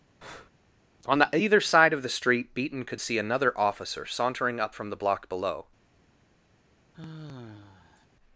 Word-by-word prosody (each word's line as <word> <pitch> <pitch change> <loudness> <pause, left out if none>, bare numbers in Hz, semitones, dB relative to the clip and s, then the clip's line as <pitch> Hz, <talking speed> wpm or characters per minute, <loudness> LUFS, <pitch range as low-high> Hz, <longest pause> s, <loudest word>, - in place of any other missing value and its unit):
On 135 - +3
the 145 0 +3
either 210 +5 +5
side 160 -4 +6
of 140 -4 -4
the 125 - -5
street 125 +1 0
Beaton 130 -1 -6
could - - -8
see 120 -2 -1
another 120 +6 0
officer 105 0 -3
sauntering 125 -1 -2
up 110 0 -4
from 105 -1 -11
the - - -8
block 100 -1 -3
below. 90 0 -6
125 Hz, 130 wpm, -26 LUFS, 110-140 Hz, -, side